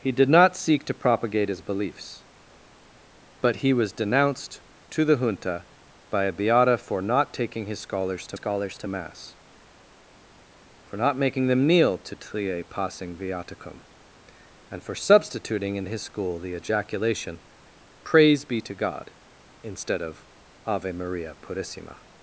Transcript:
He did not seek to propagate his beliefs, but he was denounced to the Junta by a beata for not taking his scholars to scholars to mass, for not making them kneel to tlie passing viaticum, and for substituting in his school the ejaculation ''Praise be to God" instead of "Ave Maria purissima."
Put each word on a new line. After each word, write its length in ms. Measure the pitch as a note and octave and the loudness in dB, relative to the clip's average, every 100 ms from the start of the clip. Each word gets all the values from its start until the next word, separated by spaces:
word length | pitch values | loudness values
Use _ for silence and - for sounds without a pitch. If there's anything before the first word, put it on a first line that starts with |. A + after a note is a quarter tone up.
He 100 | C3+ | -2
did 180 | B2+ C3+ | 2 6
not 280 | E3 F3+ - | 8 6 4
seek 260 | - D3 | 0 0
to 100 | - | 0
propagate 520 | - B2+ A2+ A2+ G#2+ G2+ | 0 2 2 2 0 0
his 140 | F2+ | -4
beliefs, 640 | E2 G2 G2+ - - - - - - - - - - - - - - - | -4 -4 -4 -8 -18 -18 -20 -20 -20 -20 -20 -20 -20 -20 -20 -20 -20 -2
but 180 | B2 A2+ | -2 2
he 140 | C3+ | 2
was 220 | B2+ G#2+ | 2 2
denounced 680 | - G#2 B2+ C#3+ C3 - - - - - | -2 0 2 2 0 -12 -18 -20 -20 -8
to 160 | - | -2
the 120 | D#3 C3+ | 2 4
Junta 480 | B2 G2 F#2+ F2 - - - - - | 2 -2 -4 -6 -10 -20 -20 -20 -4
by 140 | G2+ | -2
a 80 | G2 | 0
beata 480 | E2+ G#2 A#2+ B2 A#2+ | 0 4 4 6 2
for 240 | - G2 | 0 -4
not 320 | G2 B2+ C#3+ | 0 0 -2
taking 320 | - A#2 A2+ G#2 | -4 -6 -4 -8
his 120 | G#2 | -8
scholars 460 | - G2 F#2+ F2+ | -6 -4 -4 -6
to 120 | - | -8
scholars 420 | G2+ G#2 G2+ G2 - | -8 -4 -4 -4 -8
to 120 | G2 | -8
mass, 500 | F#2+ E2 - - - - - - - - - - - - - - - - - - | -8 -8 -14 -20 -20 -20 -20 -20 -20 -20 -20 -20 -20 -20 -20 -20 -20 -20 -20 -12
for 100 | G2+ | 0
not 220 | B2+ C3 | 0 2
making 300 | C3+ C3+ B2+ | 0 0 2
them 180 | B2+ C#3+ | 4 4
kneel 320 | F3 B2+ F2+ | 6 4 0
to 180 | - G2+ | -8 -14
tlie 480 | - G#2+ G2 F2 E2+ | -8 -4 -4 -4 -6
passing 440 | - F#2+ - F2+ | -6 -6 -6 -12
viaticum, 680 | E2+ F#2+ F2+ F2 - D#2+ D#2 - - - - - - - - - | -8 -8 -8 -10 -14 -16 -18 -20 -20 -20 -20 -20 -20 -20 -20 -14
and 120 | F#2 | -12
for 120 | - | -10
substituting 840 | F#2+ - G3+ - A2 - G#2+ G2 G2+ | -8 6 6 6 -10 -4 -4 -2 -4
in 80 | |
his 180 | F#2+ A2 | -6 -8
school 360 | - - F#2 E2+ | -8 -6 -4 -4
the 180 | F2+ F2 | -6 -8
ejaculation 840 | - G#2+ G2 G2+ A2+ A2 - - - - - - - - | -2 -4 -2 -4 -2 -2 -6 -12 -18 -20 -20 -20 -20 -20
''Praise 460 | - D#3+ D3+ C#3+ - | 4 6 8 6 0
be 140 | A#2 | -4
to 120 | - | -4
God" 380 | F#2+ G2+ D2+ - - - - - - | -4 -4 -4 -14 -20 -20 -20 -20 -16
instead 380 | A2+ F#2+ - F#2+ | -14 -10 -6 -4
of 240 | E2 D#2 - - - - | -4 -10 -20 -20 -20 -12
"Ave 280 | - G2+ F#2+ | -6 -4 -4
Maria 440 | F2 F2+ F2+ D#2+ D#2 | -6 -6 -6 -8 -12
purissima." 560 | - F#2 F2 - D#2+ D#2 - - | -10 -8 -8 -12 -16 -18 -20 -20